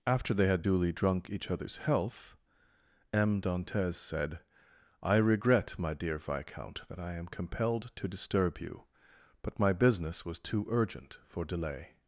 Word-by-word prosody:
After 125 -1 +2
they 100 -2 +5
had 95 -3 +3
duly 90 -2 +2
drunk 95 0 +1
each - - -5
other's - - -2
health, - - -1 0.8
M. 105 -1 +3
Dantès 90 0 -1
said: - - -2 0.6
"I 100 +3 +5
regret, 110 +2 +4
my 80 -4 -2
dear 80 +1 -3
Viscount, 70 -2 -7
that 90 - -11
I 85 0 -6
am 85 0 -7
compelled 115 +7 -3
to - - -3
disturb 95 -5 0
you, - - -10 0.6
but - - -7
my 100 -1 +5
business 90 -6 +3
was 85 0 -5
too 105 +5 -2
urgent 115 -3 -1
for 85 - -6
delay." 80 -5 -6
95 Hz, 155 wpm, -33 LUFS, 85-105 Hz, 0.8 s, they